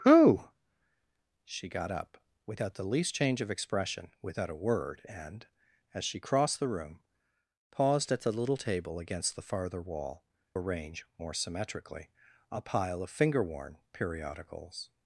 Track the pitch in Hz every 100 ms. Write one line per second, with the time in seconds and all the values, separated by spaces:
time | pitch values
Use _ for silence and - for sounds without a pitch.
0 | 262 330 294 101 - _ _ _ _ _
1 | _ _ _ _ - - 95 92 87 90
2 | - - _ _ - 110 101 - 95 131
3 | 175 - 139 123 104 98 - 98 92 -
4 | 87 _ 98 82 85 78 104 110 71 73
5 | - 101 78 107 - _ _ _ _ 98
6 | - 101 - 135 147 - 135 95 76 82
7 | _ _ _ _ _ _ _ - 139 143
8 | - 127 120 107 120 135 - 92 85 85
9 | 85 90 - - - 98 90 90 87 78
10 | 69 69 _ _ _ 95 90 87 78 82
11 | - - 82 78 - 85 107 80 - 76
12 | 85 _ - _ _ - - 113 92 90
13 | 92 - 151 139 87 73 69 76 _ -
14 | 92 82 76 76 78 80 82 - - _